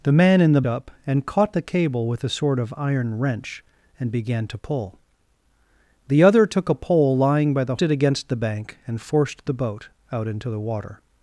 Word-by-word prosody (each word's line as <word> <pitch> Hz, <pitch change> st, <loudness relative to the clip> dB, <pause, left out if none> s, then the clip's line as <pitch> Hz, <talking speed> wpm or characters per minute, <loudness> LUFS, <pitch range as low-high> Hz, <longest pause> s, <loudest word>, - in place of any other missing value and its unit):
The 140 Hz, -, +2 dB
man 180 Hz, +4 st, +7 dB
in 160 Hz, -3 st, +6 dB
the 140 Hz, -, +5 dB
up 120 Hz, 0 st, -4 dB, 0.2 s
and 140 Hz, 0 st, 0 dB
caught 205 Hz, +5 st, +1 dB
the 170 Hz, -4 st, -1 dB
cable 140 Hz, -10 st, -1 dB
with 120 Hz, +3 st, -5 dB
a 130 Hz, -, -2 dB
sort 140 Hz, +2 st, 0 dB
of 120 Hz, -2 st, -4 dB
iron 135 Hz, -6 st, -2 dB
wrench, 130 Hz, -3 st, -4 dB, 0.4 s
and 120 Hz, -2 st, -3 dB
began 115 Hz, -1 st, -3 dB
to 110 Hz, -, -10 dB
pull. 115 Hz, -5 st, -7 dB, 1.1 s
The 145 Hz, +5 st, +6 dB
other 215 Hz, +3 st, +8 dB
took 190 Hz, -2 st, -2 dB
a 160 Hz, -, +3 dB
pole 145 Hz, -3 st, +2 dB
lying 145 Hz, +2 st, +3 dB
by 135 Hz, -1 st, +1 dB
the 130 Hz, 0 st, -4 dB
it 170 Hz, -3 st, +2 dB
against 140 Hz, -1 st, +1 dB
the 130 Hz, -, -2 dB
bank 110 Hz, -1 st, -6 dB
and 115 Hz, -2 st, -6 dB
forced 145 Hz, +3 st, -1 dB
the 145 Hz, -, -2 dB
boat 120 Hz, -4 st, -6 dB, 0.2 s
out 115 Hz, -3 st, -4 dB
into 110 Hz, +2 st, -7 dB
the 110 Hz, -2 st, -5 dB
water. 105 Hz, -1 st, -7 dB
135 Hz, 210 wpm, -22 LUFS, 115-150 Hz, 1.1 s, other